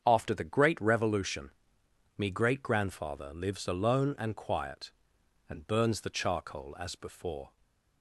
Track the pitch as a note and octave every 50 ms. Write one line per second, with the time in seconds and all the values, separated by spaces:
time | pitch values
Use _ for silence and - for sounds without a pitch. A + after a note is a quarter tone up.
0 | _ B2 A#2 A2 - - G#2+ - F2 D#2+ - C#3 C#3+ D#3 - - G2+ G#2+ A2+ G#2+
1 | A2+ A2 G#2+ G2+ F#2 - - - C#2 C#2+ _ _ _ _ _ _ _ _ _ _
2 | _ _ _ - G#2 G2+ F#2+ G2+ A2+ A#2+ C3+ C3+ - - A2+ G#2+ G2+ F#2+ - -
3 | E2+ D2+ C#2+ C#2 D2 C#2 D#2 E2+ F2+ G2 G2 - - - F2+ F2+ G2+ A#2 B2+ C3+
4 | C#3 C#3+ C#3+ - A2+ A2 G2+ - - - G2 D#2 C#2+ C#2 C#2 _ - - _ _
5 | _ _ _ _ _ _ _ _ _ _ E2+ D#2+ D2+ - G#2+ A2+ A#2 A#2 A2 -
6 | - - - - - G2+ F2+ D#2 - - - D2 C2+ C#2+ - - F2 F2+ - _
7 | - - - - - F2+ D#2 C#2 C#2 - _ _ _ _ _ _ _ _ _ _